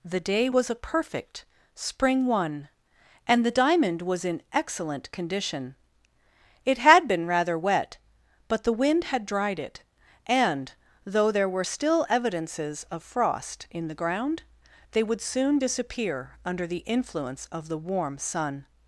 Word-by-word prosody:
The 185 +1 -3
day 205 +7 +1
was 255 -1 +2
a 235 - -3
perfect 325 +6 -5 0.3
Spring 260 -1 +1
one, 160 - -1 0.6
and 240 0 +5
the 235 - +3
diamond 255 - +4
was 180 0 -2
in 175 -3 -3
excellent 170 - -3
condition. 170 -8 -5 0.9
It 265 0 +3
had 310 +6 +10
been 175 -3 +1
rather 175 -1 +1
wet, 195 +4 0 0.5
but 225 -1 -1
the 235 - +3
wind 290 +9 +2
had 260 -6 -2
dried 200 0 -1
it, - - -10 0.4
and, 220 - +2 0.3
though 210 +2 +2
there 200 -2 +2
were 185 0 -2
still 310 - +1
evidences 165 -10 -2
of 165 - -8
frost 235 +4 -2
in 165 -1 -7
the 155 - -11
ground, 230 - -2 0.5
they 220 - +3
would 225 0 -2
soon 275 +3 +2
disappear 245 - -3
under 180 0 -4
the 175 0 -6
influence 165 - -4
of 165 -1 -9
the 160 -1 -4
warm 165 -4 -4
sun. 140 -3 -4
200 Hz, 150 wpm, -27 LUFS, 170-250 Hz, 0.9 s, had